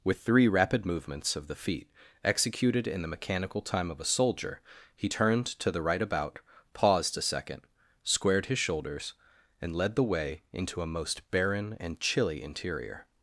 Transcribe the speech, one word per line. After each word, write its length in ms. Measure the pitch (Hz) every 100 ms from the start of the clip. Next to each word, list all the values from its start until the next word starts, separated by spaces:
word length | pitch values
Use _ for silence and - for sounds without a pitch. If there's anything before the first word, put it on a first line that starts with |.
With 180 | 95 92
three 260 | - 123 120
rapid 380 | 95 92 131
movements 500 | 92 85 73 71 -
of 120 | 78 73
the 80 |
feet, 360 | 76 - 82 - - - _
executed 640 | - - 120 - 123 120 117
in 160 | 90
the 40 | 80
mechanical 540 | 80 - 92 95 104
time 300 | - 98 87
of 80 | 78
a 60 |
soldier, 560 | - - 127 - - - - - -
he 140 | _ 101
turned 400 | - 110 117 123
to 260 | - 107
the 100 | 85
right 180 | 82 87
about, 380 | 104 78 73 - _ - _
paused 440 | - 104 92 82 -
a 40 |
second, 420 | - 71 - 67 _ _ _ _
squared 420 | - - 101 95 -
his 120 | -
shoulders, 560 | - 80 73 73 - - _ _ _ _
and 140 | 85
led 220 | 82 98 110
the 80 |
way 380 | 120 87 73 - _
into 280 | - 92 -
a 60 | 82
most 420 | 82 80 - _
barren 440 | 92 95 101 104 110
and 180 | 85 78
chilly 420 | - - 101 76
interior. 680 | 71 76 92 71 53 52 - _